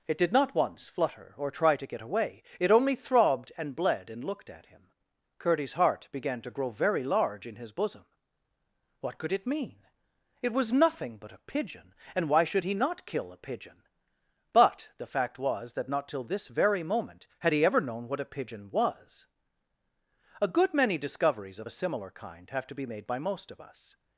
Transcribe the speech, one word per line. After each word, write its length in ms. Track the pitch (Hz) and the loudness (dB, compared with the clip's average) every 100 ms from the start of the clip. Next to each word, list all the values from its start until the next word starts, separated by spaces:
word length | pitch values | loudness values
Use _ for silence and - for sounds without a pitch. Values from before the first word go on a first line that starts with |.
| - | -2
It 100 | 156 | 0
did 140 | 170 | 4
not 240 | 240 285 | 4 4
once 340 | 165 120 87 - | 2 0 -2 -10
flutter 440 | - 160 - - - | 0 0 0 -18 -6
or 140 | 143 | -6
try 240 | - 160 143 | 4 4 4
to 100 | 139 | -2
get 140 | 117 | -10
away; 400 | 110 202 175 - - - | -4 -2 -2 -6 -20 -2
it 120 | 180 | 6
only 240 | 220 269 | 6 6
throbbed 560 | 262 - 254 180 131 120 | 0 4 6 6 4 -2
and 200 | - 151 | -8 -6
bled 340 | 131 180 110 92 | 0 0 0 -4
and 140 | 113 | -8
looked 260 | 143 196 - | -6 -8 -12
at 180 | 82 _ | -18 _
him. 200 | - _ _ _ _ _ _ | -20 _ _ _ _ _ _
Curdie's 360 | 175 156 135 | 0 0 0
heart 340 | 156 175 104 - | 2 2 2 -8
began 300 | 139 135 120 | -6 -4 -4
to 100 | 127 | -6
grow 180 | 127 127 | -4 -6
very 340 | 104 185 180 | 0 0 0
large 420 | 131 196 147 104 | 0 0 0 -4
in 100 | 117 | -12
his 160 | 107 113 | -12 -10
bosom. 340 | 131 208 - - _ _ _ _ _ _ _ _ _ | -4 -4 -4 -16 _ _ _ _ _ _ _ _ _
What 180 | 123 - | -10 -6
could 140 | 160 | -6
it 160 | 190 247 | -4 -4
mean? 320 | 302 190 - _ _ _ _ _ _ | -4 -6 -12 _ _ _ _ _ _
It 120 | 247 | -2
was 200 | 233 226 | 0 2
nothing 440 | 254 330 - 127 110 | 4 4 2 -10 -10
but 140 | 104 | -16
a 80 | - | -18
pigeon, 540 | - 196 202 - - _ - | -6 -6 -6 -12 -18 _ -6
and 140 | 185 160 | -4 4
why 140 | 151 | 4
should 200 | 165 196 | 4 0
he 100 | 175 | 0
not 320 | 196 285 349 | -2 -2 -2
kill 260 | - 147 90 | -6 -6 -6
a 60 | 90 | -14
pigeon? 460 | - 120 - - _ _ _ _ _ _ _ | -12 -12 -12 -20 _ _ _ _ _ _ _
But 360 | 226 202 - - _ | 6 6 4 -16 _
the 100 | 117 | -4
fact 320 | 139 123 - | -2 -2 -2
was 340 | 135 107 120 | -2 -2 -6
that 160 | - 117 | -6 -4
not 180 | 139 - | -4 -4
till 160 | 139 | -8
this 240 | 120 196 - | -6 -6 -4
very 360 | 123 202 196 | 2 2 2
moment 440 | 160 226 143 - - _ | -2 -2 -4 -12 -20 _
had 140 | 170 | 0
he 100 | 151 | 4
ever 160 | 160 247 | 4 4
known 280 | 139 113 120 | 0 -6 -6
what 120 | 139 | -6
a 60 | |
pigeon 440 | 135 147 117 107 101 | -6 -8 -8 -10 -4
was. 580 | 156 233 - - - - _ _ _ _ _ _ _ _ _ _ - | 0 0 -2 -16 -16 -16 _ _ _ _ _ _ _ _ _ _ -2
A 60 | 202 | 0
good 260 | 320 370 | 2 2
many 240 | 294 247 165 | 2 2 0
discoveries 640 | 139 - 165 113 98 95 | -4 2 2 2 -8 -10
of 100 | 110 | -8
a 40 | |
similar 400 | - 180 131 95 | -4 -4 -4 -6
kind 380 | - 101 85 92 | -10 -14 -14 -6
have 160 | 131 - | -6 -6
to 60 | |
be 120 | 131 131 | -10 -8
made 200 | 107 101 | -8 -6
by 120 | 123 | -4
most 320 | 175 185 - | -4 -6 -10
of 100 | - | -16
us. 360 | - - - - _ | -18 -18 -18 -20 _